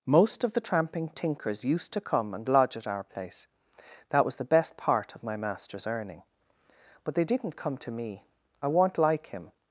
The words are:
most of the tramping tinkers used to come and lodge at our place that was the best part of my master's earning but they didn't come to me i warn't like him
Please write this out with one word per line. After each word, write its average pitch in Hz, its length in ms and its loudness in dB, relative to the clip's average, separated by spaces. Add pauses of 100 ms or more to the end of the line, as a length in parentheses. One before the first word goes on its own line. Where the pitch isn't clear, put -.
most 165 380 6
of 226 100 -2
the - 80 2
tramping 165 480 -2
tinkers 143 540 -4
used 147 300 -2
to 202 80 -4
come 110 320 -2
and 113 160 -6
lodge 131 260 6
at 113 120 -8
our 101 160 -4
place - 440 -10 (600)
that 143 160 4
was 135 120 -4
the - 60 -6
best 160 320 2
part - 380 0
of - 80 -14
my 107 160 -4
master's 104 480 -6
earning 104 380 -6 (800)
but 156 100 -6
they 175 100 2
didn't 214 320 -2
come 139 220 -4
to - 140 -8
me 113 320 -8 (400)
i 139 40 -2
warn't 180 300 2
like 156 300 2
him 95 240 -12 (180)